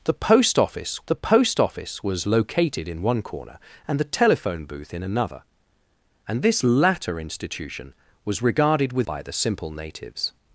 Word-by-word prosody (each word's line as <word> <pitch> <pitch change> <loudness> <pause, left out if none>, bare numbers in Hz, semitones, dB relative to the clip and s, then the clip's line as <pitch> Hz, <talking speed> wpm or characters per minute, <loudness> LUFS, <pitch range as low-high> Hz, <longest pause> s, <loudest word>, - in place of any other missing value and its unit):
The 160 - +1
post 225 +6 +5
office - - -1
the - - 0
post 225 +1 +3
office - - -2
was 95 -3 -3
located 115 - 0
in 85 0 -8
one 115 +1 0
corner - - -12 0.3
and 145 - -1
the 150 - 0
telephone 145 - +1
booth 75 +1 -13
in 85 +1 -7
another, 95 - -3 0.9
and 115 +5 -3
this 225 0 +3
latter 125 - +3
institution 75 -4 -9 0.3
was 105 +2 -4
regarded 145 +1 +2
with 125 -3 -1
by 75 -10 -6
the - - -13
simple 80 - -2
natives. 80 0 -7
115 Hz, 160 wpm, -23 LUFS, -, 0.9 s, post